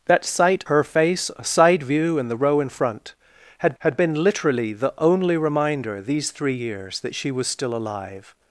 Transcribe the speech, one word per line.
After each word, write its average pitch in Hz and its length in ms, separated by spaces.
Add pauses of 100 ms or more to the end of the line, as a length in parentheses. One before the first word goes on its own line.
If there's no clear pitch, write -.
That 170 180
sight 180 400
her 147 200
face 165 540
a 120 60
side 170 380
view 156 360
in 123 100
the 117 80
row 143 240
in 135 80
front, 117 460 (440)
had - 200
had 151 180
been 160 260
literally 123 520
the 120 240
only 175 400
reminder 147 640
these 139 280
three 135 240
years 104 460
that 123 160
she 143 160
was 127 160
still 123 260
alive. 98 600 (160)